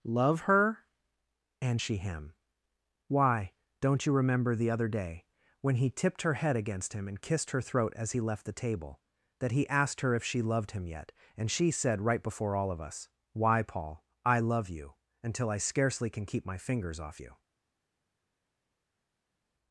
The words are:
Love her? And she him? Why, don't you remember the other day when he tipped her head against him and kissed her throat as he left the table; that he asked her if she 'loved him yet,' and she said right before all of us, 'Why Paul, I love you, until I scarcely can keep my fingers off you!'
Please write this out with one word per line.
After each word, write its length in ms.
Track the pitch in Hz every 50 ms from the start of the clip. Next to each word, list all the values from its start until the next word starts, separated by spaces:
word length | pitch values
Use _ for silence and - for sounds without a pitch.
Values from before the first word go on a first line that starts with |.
| _
Love 380 | 117 113 120 127 143 160 160
her? 460 | - - 196 196 208 220 220 - _ _ _ _ _ _ _ _ _ _ _ _ _ _ _ _
And 200 | 131 123 120 113
she 180 | - - 113 92
him? 360 | 87 101 85 78 73 76 - _ _ _ _ _ _ _ _ _ _ _ _ _ _ _
Why, 440 | 139 139 139 131 120 110 98 92 _ _ _ _ _ _
don't 240 | - 135 139 131 -
you 80 | 151 139
remember 420 | 139 131 131 127 123 120 123 120
the 140 | 107 117 113
other 180 | 117 113 117 110
day 380 | 107 107 92 85 82 85 _ _ _ _ _ _ _ _
when 140 | - 135 131
he 140 | 120 135 127
tipped 320 | - - - 185 - -
her 120 | - 165 143
head 220 | 107 165 156 131
against 380 | 117 104 110 101 92 90 - -
him 120 | 104 98
and 140 | 98 101 95
kissed 300 | - - 160 147 - -
her 100 | - 131
throat 320 | 123 - - 127 113 104 -
as 160 | - 113 107
he 100 | - 123
left 260 | 113 110 107 - -
the 140 | 107 - -
table; 400 | - 120 110 90 76 69 67 _ _ _ _ _ _ _ _ _
that 100 | 131 123
he 180 | 117 143 143
asked 340 | - 143 143 143 139 - -
her 120 | - 131 120
if 100 | 117 -
she 160 | - - 123
'loved 300 | 110 110 113 113 104 -
him 160 | - 101 90
yet,' 260 | 85 80 78 - - _ _ - _ _
and 140 | - 107 113
she 220 | - - 170 170
said 280 | - - 160 131 110 95
right 220 | 104 117 117 113
before 340 | - 110 - - 107 101 98
all 140 | 98 98 95
of 100 | 90 80
us, 300 | 80 71 - - - _ _ _ _ _ _
'Why 300 | 107 110 110 113 113 107
Paul, 400 | - - 92 78 76 78 - _ _ _ _ _
I 140 | 123 123
love 320 | 120 117 117 117 117 90 90
you, 240 | 85 78 71 69 - _ _ _ _ _ -
until 260 | 117 104 - 127 110
I 80 | 104
scarcely 540 | 101 - - - 143 135 135 - - 123 110
can 160 | - 110 101
keep 180 | - - 113 -
my 120 | 95 92
fingers 420 | 90 - - 127 120 92 85 80 80
off 200 | 80 76 73
you!' 180 | - 67 57 - _ _ _ _ _ _ _ _ _ _ _ _ _ _ _ _ _ _ _ _ _ _ _ _ _ _ _ _ _ _ _ _ _ _ _ _ _ _ _ _ _ _ _ _ _ _ _